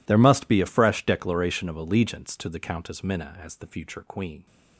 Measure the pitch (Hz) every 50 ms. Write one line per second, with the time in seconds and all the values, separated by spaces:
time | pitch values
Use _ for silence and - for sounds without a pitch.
0 | _ - 104 107 120 139 143 - - - 117 98 87 - - - 117 107 95 -
1 | - - 92 - - 92 87 87 87 87 - - 92 87 78 78 80 80 98 117
2 | 113 101 - - 76 - - - - 95 82 - - - 87 82 82 - - -
3 | - 95 95 85 76 71 - 78 80 80 - _ 82 - - 85 76 - - -
4 | - _ - 101 95 85 76 - - _ _ _ _ _ _